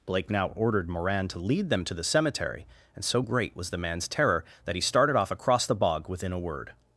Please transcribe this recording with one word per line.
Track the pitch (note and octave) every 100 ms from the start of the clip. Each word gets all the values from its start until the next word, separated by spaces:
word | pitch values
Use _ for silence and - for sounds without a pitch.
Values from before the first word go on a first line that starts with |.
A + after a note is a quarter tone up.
Blake | - F#2+ F2+
now | G#2 F#2
ordered | - A2+ G#2+ E2+
Moran | F2 F2+ G2 F#2+
to | F2
lead | F#2+ E3 F#3+
them | G#2
to | E2+
the | F2
cemetery, | - D#3 D#3 - D#2 A1+ - - _
and | -
so | - B2
great | A#2+ A#2+ G2+
was | - F2+
the | F2+
man's | F2 E2+ -
terror | - C3+ E2+ - -
that | -
he | F2+
started | - - C#3+
off | B2+ G2
across | F#2 - B2 -
the | G#2+
bog | G2 D#2+ D#2+
within | F2+ F#2+
a | F2+
word. | F2 C#2+ A1+ - _